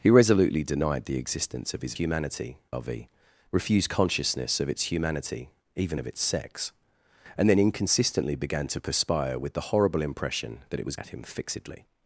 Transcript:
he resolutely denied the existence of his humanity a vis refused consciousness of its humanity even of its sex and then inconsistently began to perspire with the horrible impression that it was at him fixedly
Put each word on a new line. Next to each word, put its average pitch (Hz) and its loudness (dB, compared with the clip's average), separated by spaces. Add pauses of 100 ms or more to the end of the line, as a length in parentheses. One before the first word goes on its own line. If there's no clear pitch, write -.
he 104 6
resolutely 104 6
denied 71 -2
the 65 -4
existence - -4
of - -8
his 62 -8
humanity 80 -4 (120)
a 62 -6
vis 58 -8 (480)
refused 98 2
consciousness - 0
of 69 -2
its - -2
humanity 76 -4 (240)
even 82 -2
of 62 -6
its - -6
sex - -4 (640)
and 104 6
then 95 8
inconsistently 98 2
began 71 -4
to - -6
perspire 69 0
with 67 -6
the - -4
horrible 98 4
impression 71 -6 (100)
that - -4
it - -6
was - -6
at - -12
him - -12
fixedly - -10 (180)